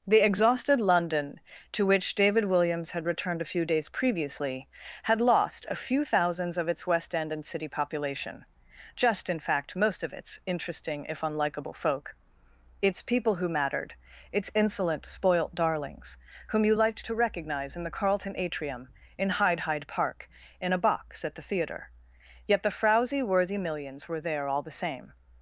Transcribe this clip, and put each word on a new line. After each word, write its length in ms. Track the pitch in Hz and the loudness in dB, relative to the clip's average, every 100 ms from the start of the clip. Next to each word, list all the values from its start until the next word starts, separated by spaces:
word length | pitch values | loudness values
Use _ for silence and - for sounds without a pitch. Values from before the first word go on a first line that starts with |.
| - | 4
The 140 | 220 | 4
exhausted 600 | 208 202 220 254 - 269 | 6 6 4 4 4 4
London 580 | 196 175 170 156 143 - _ - - | 6 4 4 0 -2 -10 _ -20 -8
to 120 | - | 0
which 300 | 196 196 185 | 4 4 2
David 280 | - 202 214 | 2 4 4
Williams 460 | 202 180 175 170 165 | 4 4 4 2 -2
had 160 | 175 | -2
returned 340 | 160 165 185 170 | -2 -2 -2 -4
a 140 | 160 | -2
few 120 | 180 | -2
days 240 | 160 160 - | 2 0 0
previously 760 | - 262 185 143 - 139 131 - - - - | 0 0 0 -2 -2 -2 -4 -10 -20 -18 -8
had 180 | - 220 | 0 2
lost 460 | 247 196 156 - - | 6 4 4 -2 -6
a 60 | |
few 280 | - - 262 | -8 0 0
thousands 540 | 294 202 175 175 175 170 | 2 2 2 0 -2 -2
of 100 | 165 | -2
its 200 | 165 - | -2 2
West 260 | 170 - | 0 2
end 180 | 165 156 | -2 -2
and 140 | 156 | -4
City 220 | 151 160 156 | -4 -4 -6
population 760 | - 147 151 143 139 - - - _ _ - - | -4 -4 -2 -4 -4 -8 -12 -20 _ _ -20 -20
just, 340 | - 247 196 - | 0 2 2 0
in 100 | 165 | -4
fact, 360 | - 147 - | 0 0 -2
most 260 | 180 214 - | 0 0 0
of 100 | 151 | -6
its 280 | 156 - - - | -6 -6 -6 -4
interesting 580 | 175 - 160 - 147 | -4 -4 -4 -4 -6
if 160 | 143 151 | -6 -4
unlikable 540 | 156 151 147 147 143 | -4 0 -2 -2 -10
folk, 400 | - 165 139 - - _ _ - _ - - | -2 -2 -2 -6 -18 _ _ -20 _ -20 -2
its 220 | 196 180 | 0 0
people 320 | - 247 240 | 0 0 2
who 120 | 175 180 | 0 0
mattered, 460 | 160 139 147 - - - - - | 0 0 -2 -6 -14 -20 -20 -4
its 180 | 208 - | -2 0
insolent 500 | 214 214 - 175 156 | 2 2 2 0 -2
spoilt 480 | - - 185 175 - | -4 0 4 4 0
darlings 640 | 170 165 156 143 - - - - - - | 0 0 0 -4 -8 -12 -12 -16 -20 -2
whom 180 | 220 | 2
you 100 | 214 | 4
liked 320 | 214 220 220 - | 4 2 0 -6
to 100 | 226 | 0
recognize 600 | 233 175 156 143 139 165 | 0 -2 -6 -6 -4 -6
in 60 | |
the 140 | 165 - | -6 -2
Carlton 400 | 196 202 196 190 | 0 0 -2 -4
atrium, 520 | 175 - 147 123 127 - - - | -4 -4 -6 -8 -12 -20 -20 -4
in 120 | 190 | -2
Hyde 320 | 190 196 170 | 2 2 2
Hyde 260 | 156 151 143 | -2 -4 -4
Park, 420 | - 147 - - - - - | -2 -2 -4 -20 -20 -20 -8
in 100 | 185 | -2
a 60 | 185 | 2
box 460 | 214 151 - - | 2 0 -4 -6
at 100 | 156 | -6
the 80 | - | -8
theatre: 480 | - 196 156 - - - - - - - - | -6 -4 -2 -6 -12 -20 -20 -20 -20 -18 0
yet 160 | 202 | 2
the 80 | 208 | 2
frowsy, 540 | - 214 220 247 277 | 0 2 4 2 -2
worthy 340 | 233 185 180 202 | 2 2 2 -2
millions 500 | 170 151 139 139 - | -4 -4 -8 -12 -8
were 120 | 165 | -6
there 260 | 160 151 139 | -2 -2 0
all 160 | 139 | -2
the 80 | 147 | -2
same. 420 | - 175 127 - - _ - | -6 -4 -6 -14 -20 _ -20